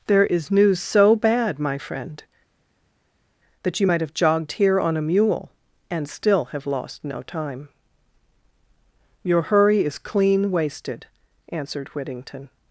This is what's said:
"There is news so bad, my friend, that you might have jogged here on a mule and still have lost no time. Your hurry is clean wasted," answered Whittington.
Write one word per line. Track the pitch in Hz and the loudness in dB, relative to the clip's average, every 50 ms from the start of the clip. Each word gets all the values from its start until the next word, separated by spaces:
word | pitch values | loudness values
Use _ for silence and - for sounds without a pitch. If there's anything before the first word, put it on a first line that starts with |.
| _ | _
"There | - 202 196 202 | 2 4 4 4
is | - 175 170 151 - | 4 0 -2 -2 0
news | 196 196 208 202 190 180 | 4 4 4 4 4 0
so | - - - 208 202 208 226 | -4 0 4 6 6 6 6
bad, | 220 - 220 226 247 240 208 143 143 | 4 2 0 2 2 0 -2 -2 -2
my | 147 143 135 | -4 -4 -4
friend, | 139 - - - 135 127 - 151 - - _ _ _ _ _ _ _ _ _ _ _ _ _ _ _ _ _ _ _ _ _ _ _ _ _ _ _ | -6 -8 -8 -8 -8 -8 -10 -12 -16 -18 _ _ _ _ _ _ _ _ _ _ _ _ _ _ _ _ _ _ _ _ _ _ _ _ _ _ _
that | - 185 170 - | -6 -6 -2 0
you | 202 | 0
might | 185 175 165 | 0 2 0
have | 160 143 _ | -2 -6 _
jogged | - 180 156 160 160 160 147 - | 0 2 2 2 0 -4 -8 -2
here | - 202 190 190 190 | 0 2 2 2 2
on | 180 165 160 | 0 0 0
a | 156 | -2
mule | 151 156 170 196 220 220 170 - - - _ _ _ _ _ _ _ _ | -2 0 2 2 2 2 0 -4 -6 -14 _ _ _ _ _ _ _ _
and | 175 165 147 143 | -6 -6 -6 -8
still | - - - 214 202 170 127 | -10 -4 0 2 2 2 0
have | - - 143 135 | -4 -8 -8 -6
lost | 143 139 131 - - - - - | -4 -6 -6 -6 -10 -14 -12 -10
no | 143 139 131 | -8 -8 -8
time. | 131 - - 165 156 147 127 131 147 143 _ _ _ _ _ _ _ _ _ _ _ _ _ _ _ _ _ _ _ _ _ _ _ _ _ _ _ _ _ _ | -10 -10 -8 -8 -6 -6 -8 -10 -14 -18 _ _ _ _ _ _ _ _ _ _ _ _ _ _ _ _ _ _ _ _ _ _ _ _ _ _ _ _ _ _
Your | _ 185 175 170 160 | _ 0 2 2 2
hurry | - 214 202 202 208 208 208 165 | 4 4 4 6 6 4 2 0
is | 147 - - | -2 -4 -8
clean | _ - - 202 196 196 196 196 196 202 | _ -4 0 2 2 4 2 2 0 0
wasted," | 185 170 156 147 - - - - 117 131 - _ _ _ _ _ _ _ _ - | 0 0 -2 -2 -6 -8 -8 -8 -10 -10 -12 _ _ _ _ _ _ _ _ -10
answered | - 160 143 - - 143 139 - | -8 -8 -8 -6 -8 -10 -10 -8
Whittington. | - 147 135 139 127 123 131 - - 135 135 131 _ _ _ _ | -8 -8 -8 -8 -10 -12 -12 -14 -14 -14 -14 -16 _ _ _ _